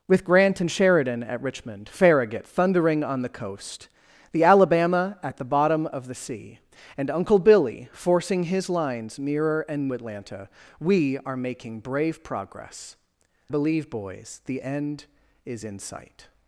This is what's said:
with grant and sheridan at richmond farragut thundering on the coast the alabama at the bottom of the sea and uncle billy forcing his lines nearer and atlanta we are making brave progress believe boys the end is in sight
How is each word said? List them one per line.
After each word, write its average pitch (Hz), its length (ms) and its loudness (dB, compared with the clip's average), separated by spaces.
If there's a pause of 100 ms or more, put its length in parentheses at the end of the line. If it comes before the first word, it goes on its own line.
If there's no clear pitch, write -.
with 185 180 4
grant 190 340 4
and 175 100 0
sheridan 147 540 2
at 117 180 -6
richmond 110 480 -10
farragut 131 560 4
thundering 170 580 2
on 131 180 -4
the 123 80 -6
coast - 580 -12 (440)
the 160 120 2
alabama 180 800 4
at 135 140 -8
the 135 80 -10
bottom 151 420 0
of 127 200 -10
the 123 80 -10
sea 110 440 -14 (380)
and 139 120 -4
uncle 180 300 2
billy 165 540 2
forcing 175 520 0
his 185 240 -4
lines 131 500 -4
nearer 151 420 -2
and 147 300 -6
atlanta 104 560 -10 (320)
we 151 460 2
are 135 100 -8
making 123 440 -8
brave 147 420 -4
progress - 760 -12 (500)
believe 151 440 -2
boys 104 560 -10
the 131 160 -6
end 143 420 -6 (400)
is 113 200 -10
in 101 140 -10
sight - 500 -16 (200)